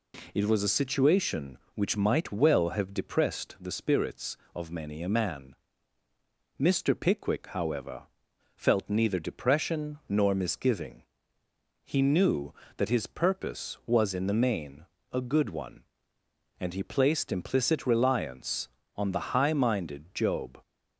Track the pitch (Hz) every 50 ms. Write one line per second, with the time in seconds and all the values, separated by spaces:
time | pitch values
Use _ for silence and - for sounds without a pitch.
0 | _ _ - - - - - 104 101 104 110 101 101 101 - - 135 - - -
1 | 131 143 175 202 - - - 82 71 67 64 - _ _ _ 110 101 - - 107
2 | 101 104 120 156 - - 104 104 131 160 143 95 85 85 78 104 98 95 98 101
3 | - - - 160 151 110 - - - - - - 90 90 - - _ - 147 120
4 | 80 65 - - - - - _ _ _ _ - 85 80 85 82 78 76 76 78
5 | 85 92 107 117 110 95 78 69 67 65 69 _ _ _ _ _ _ _ _ _
6 | _ _ _ _ _ _ _ _ _ _ _ - 131 175 185 - - - 120 -
7 | - 175 208 _ - - 80 - - - - 95 85 80 76 71 64 65 65 -
8 | - _ _ _ _ _ _ _ _ _ _ _ - 135 110 98 - - 104 110
9 | 113 107 95 87 80 90 - - - 120 139 151 - - 165 151 151 151 147 147
10 | _ - 101 107 101 101 98 95 92 87 - - - 131 113 87 78 64 58 -
11 | - _ _ _ _ _ _ _ _ _ _ _ _ _ _ _ _ - - 135
12 | 135 139 143 170 196 156 90 71 71 71 - - - - - - 104 - 120 117
13 | - - _ - 170 185 190 _ - 71 60 - - - - - _ - 117 113
14 | 110 101 92 90 95 98 104 110 123 127 110 85 76 69 67 73 82 _ _ _
15 | _ _ - 131 127 120 135 156 143 110 82 76 65 57 55 57 _ _ _ _
16 | _ _ _ _ _ _ _ _ _ _ _ _ 92 90 82 95 95 _ - 135
17 | 131 143 160 - - - 107 92 - - - 135 123 - 160 139 - 127 117 117
18 | 123 131 131 110 82 67 64 64 - - - - - _ _ _ _ _ _ -
19 | 101 98 87 87 - - - 127 139 151 160 147 127 117 110 98 90 73 73 71
20 | 78 92 _ - 113 101 90 76 67 64 64 - _ _ _ _ _ _ _